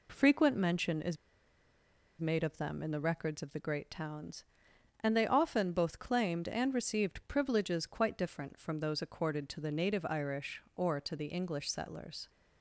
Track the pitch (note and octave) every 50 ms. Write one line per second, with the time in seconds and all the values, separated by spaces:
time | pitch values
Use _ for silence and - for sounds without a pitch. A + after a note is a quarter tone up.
0 | _ - - - - C#4+ C#4+ - D#4 D4 B3+ G#3+ F#3+ E3+ F3 F3 - - E3 D#3
1 | - F3+ D#3+ - _ _ _ _ _ _ _ _ _ _ _ _ _ _ _ _
2 | _ _ _ - E3 D#3+ D#3+ D#3+ E3 D3+ - - D3+ D3 D3+ D3 D3+ D#3+ D3+ D3+
3 | C#3+ E3 E3 - - D#3 D3+ - - C#3 - D3+ - D#3+ D3+ D3 - _ - -
4 | D#3 D3+ D3+ D3+ D#3 - - - - _ _ _ _ _ _ _ _ _ _ _
5 | - A3 A3 A3+ A3 - - C#4 E4 - - A#3 G3 F3+ E3+ F3+ E3+ E3 - -
6 | - - B3 B3 A3+ F3+ E3+ E3+ E3+ - - A3+ B3+ C#4 C4 B3 - - - G#3+
7 | G#3 F3+ - - _ - - C#4+ C#4 C4+ B3 G#3+ G3 - F3 E3 E3 - - -
8 | A3 G#3+ F#3+ - F3+ E3 - - C#3 C#3 - - - - D#3+ D3+ D#3 D#3 D#3 -
9 | E3 - - - E3 D#3+ D3 D3 C#3+ - - D#3 D3 D#3 D3 D#3+ F3 G3+ G#3 G3
10 | D#3 - D#3+ D#3 C#3+ C#3+ C#3 C#3+ C#3 - - - _ _ _ - F3+ F3 D#3 C#3+
11 | - - D#3+ D3 D3+ - - F3+ F#3 F3 D#3+ C#3+ - - - - - - - -
12 | - - - - - - _ _ _ _ _ _